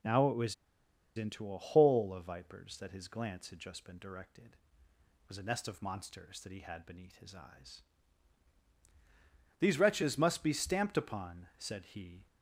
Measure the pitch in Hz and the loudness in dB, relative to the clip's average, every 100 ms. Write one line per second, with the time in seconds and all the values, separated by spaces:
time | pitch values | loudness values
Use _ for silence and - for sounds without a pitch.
0 | 107 120 139 117 117 - _ _ _ _ | 6 6 6 4 -2 -4 _ _ _ _
1 | _ - 107 - 104 95 - 156 147 123 | _ -4 -4 -4 -8 -8 6 10 10 8
2 | 98 92 90 87 - - 95 - 95 92 | 2 -6 -8 -10 -10 -16 -14 -12 -10 -10
3 | 90 110 113 90 - 85 - 90 - 90 | -10 -6 -6 -6 -12 -14 -14 -14 -16 -14
4 | 98 92 98 - 117 - _ _ - _ | -12 -12 -14 -20 -20 -20 _ _ -20 _
5 | _ _ _ 98 98 120 - 101 98 95 | _ _ _ -10 -4 -2 -4 -6 -4 -4
6 | - - 87 - 98 95 92 82 85 87 | -8 -16 -16 -14 -12 -12 -10 -12 -12 -16
7 | 90 - 90 95 71 - 65 - _ _ | -16 -18 -18 -16 -18 -20 -20 -20 _ _
8 | _ _ _ _ _ _ _ _ _ - | _ _ _ _ _ _ _ _ _ -20
9 | _ _ - - _ _ 190 151 208 - | _ _ -20 -20 _ _ 2 6 4 4
10 | 151 135 165 - 156 143 - 190 202 - | 0 4 2 4 0 0 0 0 2 0
11 | - 104 90 87 90 _ - 104 - 104 | -2 -6 -6 -10 -16 _ -8 -8 -8 -12
12 | 90 90 - _ | -12 -14 -20 _